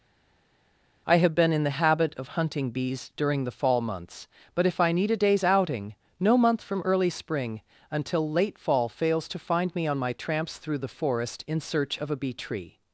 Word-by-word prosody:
I 170 - +7
have 170 -2 +4
been 165 -1 +5
in 150 -1 +1
the 145 0 -1
habit 160 -1 +4
of 130 -1 -9
hunting 150 -6 -2
bees 130 +1 -4
during 145 -2 0
the 125 - -4
fall 125 -2 +1
months, 95 -6 -8 0.3
but 175 - +2
if 180 -1 +1
I 170 -1 +5
need 190 +6 +1
a 225 - +3
day's 200 -2 +3
outing, 150 - +2 0.2
no 210 +6 +5
month 230 -2 +4
from 195 -1 -4
early 185 0 +2
spring, 130 -9 -5 0.3
until 155 +1 -1
late 185 +6 +1
fall 120 -3 +1
fails 160 +6 -1
to 180 - -6
find 175 +2 -1
me 165 -3 -1
on 145 -2 0
my 125 -1 -2
tramps 160 0 -3
through 150 -2 -4
the 135 0 -6
forest 120 -7 -3
in 160 +1 -2
search 140 -2 -2
of 150 +1 -6
a 150 - -1
bee 130 -1 -4
tree. 90 -7 -8
155 Hz, 205 wpm, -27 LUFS, 130-175 Hz, 0.3 s, I